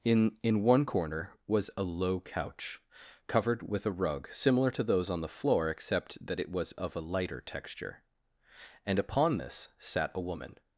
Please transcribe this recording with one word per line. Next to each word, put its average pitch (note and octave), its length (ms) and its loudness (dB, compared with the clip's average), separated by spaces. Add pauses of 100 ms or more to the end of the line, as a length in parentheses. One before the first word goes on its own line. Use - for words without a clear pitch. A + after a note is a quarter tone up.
In A2+ 380 4
in A2 220 2
one B2 200 6
corner E2 600 -2
was G#2 320 0
a G2+ 60 0
low F2+ 360 0
couch - 640 -8 (460)
covered A2+ 420 0
with G2+ 160 -2
a G#2+ 60 2
rug E2 400 -2
similar C3 400 4
to A#2+ 120 -4
those G2 280 2
on F2 100 0
the D#2+ 60 -4
floor F2+ 420 2
except - 560 -4
that F2 140 -4
it D#2+ 120 -4
was F2 200 -2
of - 240 -6
a D#2+ 120 -4
lighter F2+ 320 -2
texture, - 640 -10 (800)
and F#2+ 140 0
upon C#3 400 2
this - 420 -6
sat - 380 -2
a F#2 60 -4
woman. F2 380 -8 (180)